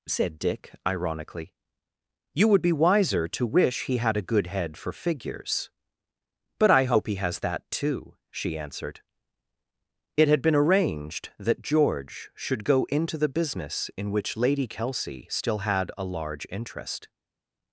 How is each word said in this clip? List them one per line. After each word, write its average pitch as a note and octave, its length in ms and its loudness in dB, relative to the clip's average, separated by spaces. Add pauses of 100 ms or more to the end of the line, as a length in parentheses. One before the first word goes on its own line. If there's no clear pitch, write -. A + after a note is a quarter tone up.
said F2 320 -2
Dick, - 340 -2 (120)
ironically. E2 680 -4 (800)
'You F#3 140 4
would G#3 140 6
be F3 120 4
wiser D3 540 4
to A#2+ 200 0
wish C3+ 380 2
he B2+ 120 0
had A2+ 200 2
a G2 100 -2
good G2+ 200 2
head F2 300 -4
for - 140 -6
figures.' - 800 -6 (880)
'But G#3+ 120 6
I C3+ 140 6
hope A#2+ 220 2
he G#2 80 -2
has F#2 240 -4
that, F2 320 -4
too,' - 460 -4 (120)
she - 280 -4
answered. D2 440 -8 (1160)
It D3+ 100 6
had D3 140 4
been D#3 140 2
arranged D3 720 0 (100)
that A2 220 0
George G#2+ 760 0
should A2 300 -4
go C3+ 200 4
into D#3 320 -2
the D3 120 0
business C3 680 -4
in G2+ 140 -4
which G#2 260 -2
Lady C3+ 300 2
Kelsey F#2 600 -6
still G#2+ 300 -2
had F#2+ 380 0
a F#2+ 80 -6
large D#2 440 -4
interest. - 580 -8 (640)